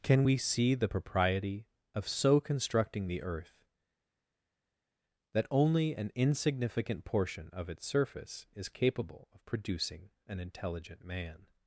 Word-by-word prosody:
Can 135 Hz, -1 st, +7 dB
we 135 Hz, 0 st, +5 dB
see 120 Hz, +1 st, +3 dB
the 115 Hz, -5 st, +1 dB
propriety 95 Hz, +2 st, 0 dB, 0.3 s
of -, -, -5 dB
so 140 Hz, +1 st, +6 dB
constructing 115 Hz, -, 0 dB
the 90 Hz, 0 st, -4 dB
earth, 85 Hz, -2 st, -8 dB, 1.7 s
that 110 Hz, 0 st, +2 dB
only 155 Hz, +3 st, +4 dB
an 105 Hz, -1 st, -6 dB
insignificant 130 Hz, -3 st, +1 dB
portion 80 Hz, -, -2 dB
of 90 Hz, 0 st, -8 dB
its 80 Hz, -, -9 dB
surface 140 Hz, -2 st, -2 dB
is -, -, -8 dB
capable 120 Hz, -11 st, -1 dB
of -, -, -29 dB
producing 95 Hz, -4 st, -4 dB, 0.2 s
an 100 Hz, -3 st, -7 dB
intelligent 90 Hz, -2 st, -8 dB
man? 90 Hz, -3 st, -9 dB
105 Hz, 130 wpm, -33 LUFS, 90-135 Hz, 1.7 s, Can